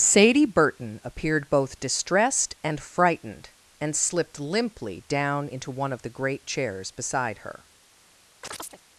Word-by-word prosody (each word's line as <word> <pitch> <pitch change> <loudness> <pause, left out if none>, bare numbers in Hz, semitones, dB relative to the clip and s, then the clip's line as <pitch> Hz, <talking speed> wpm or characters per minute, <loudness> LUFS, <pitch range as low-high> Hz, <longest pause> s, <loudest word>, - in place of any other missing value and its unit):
Sadie 240 +9 +8
Burton 125 - +1
appeared 155 +3 -2
both 140 -2 0
distressed 190 - +2
and 150 -2 -3
frightened 160 - -1 0.3
and 150 0 -4
slipped 160 -1 0
limply 145 - -4
down 145 +2 -2
into 130 0 -10
one 140 +1 -4
of 125 -3 -8
the - - -8
great 135 +3 -5
chairs 95 -10 -5
beside - - -3
her. - - -15
145 Hz, 125 wpm, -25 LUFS, 130-165 Hz, 0.3 s, Sadie